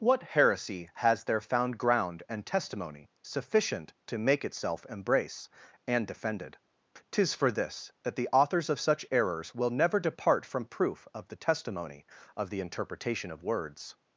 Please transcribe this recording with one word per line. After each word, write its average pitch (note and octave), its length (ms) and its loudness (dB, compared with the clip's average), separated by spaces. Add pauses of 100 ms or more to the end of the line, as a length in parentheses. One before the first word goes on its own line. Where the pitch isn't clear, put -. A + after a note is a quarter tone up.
What A#3 220 4
heresy G#2 720 2
has A#2 320 2
there A2 160 2
found B2 360 0
ground G#2+ 520 0
and G#2+ 160 -6
testimony E2 640 -4 (120)
sufficient - 680 -2 (140)
to A#2 120 -4
make B2+ 280 2
itself F2+ 420 -4
embrace G#2+ 640 -2 (360)
and A#2+ 220 0
defended! F#2+ 480 -6 (560)
'Tis F#3 220 2
for B2+ 180 2
this - 400 -4 (120)
that A#2 120 -4
the A#2+ 160 -2
authors D3 380 4
of C#3+ 100 0
such - 320 0
errors F#2 420 0
will A#2+ 160 0
never E3+ 300 2
depart E3 480 2
from B2 200 -4
proof - 480 -2
of G#2+ 120 -8
the - 80 -12
testimony F2 720 -4 (300)
of G2+ 140 -4
the G2 100 -2
interpretation F#2+ 720 -6
of D#2 100 -12
words. E2+ 540 -6 (200)